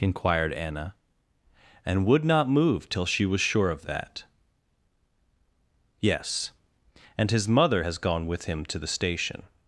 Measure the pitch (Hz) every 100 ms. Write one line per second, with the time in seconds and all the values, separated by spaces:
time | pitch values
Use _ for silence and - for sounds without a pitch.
0 | 95 92 92 85 80 78 82 76 80 -
1 | _ _ _ _ _ _ - - - 92
2 | 95 147 156 160 131 139 165 92 - 95
3 | 90 - 98 98 - 110 95 78 - 73
4 | - - - _ _ _ _ _ _ _
5 | _ _ _ _ _ _ _ _ _ _
6 | 107 78 - - - _ _ _ _ -
7 | - - 107 113 101 120 165 101 82 85
8 | 95 82 82 85 - 80 76 82 73 -
9 | 92 85 - - - _